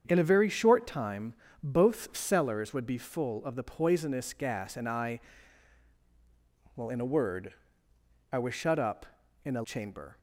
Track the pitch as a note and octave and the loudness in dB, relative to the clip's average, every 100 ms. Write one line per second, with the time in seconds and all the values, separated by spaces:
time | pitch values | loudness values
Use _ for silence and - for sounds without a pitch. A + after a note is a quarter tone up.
0 | - F3 D#3+ G3 G#3+ - A3+ A#3+ A#3 D3 | 4 2 6 6 4 4 6 6 4 -6
1 | G#2+ G2+ A2 - - - C#3+ C#3+ G#3 A3+ | -4 -4 -8 -12 -20 -10 0 6 6 4
2 | - - - F#3+ C3+ G#2+ G#2+ C#3 A#2+ A#2+ | -10 -10 0 2 2 -2 -4 -4 -4 -6
3 | - E3+ C3+ A2 C#3 B2 B2 - E3 F3 | -6 -4 -4 -4 -6 -8 -10 0 2 2
4 | D#3 B2+ - - C3+ G#2 F#2+ B2 A#2 A#2 | 0 -4 -6 -6 -4 -4 -6 -8 -4 -2
5 | A#2 A#2 - - - _ _ _ _ _ | -4 -6 -12 -20 -20 _ _ _ _ _
6 | _ _ _ _ _ _ _ - A2+ A#2+ | _ _ _ _ _ _ _ -10 -6 -4
7 | B2+ D3+ A2 F#2 - - _ _ _ _ | 0 2 2 -2 -8 -18 _ _ _ _
8 | _ _ _ C3 B2 - E3 D#3 A2+ - | _ _ _ -4 -4 -4 0 0 0 -4
9 | - _ _ _ D3 B2 A2+ B2+ G#2 F#2+ | -14 _ _ _ -6 -6 -6 -8 -8 -12
10 | C#2+ - | -16 -18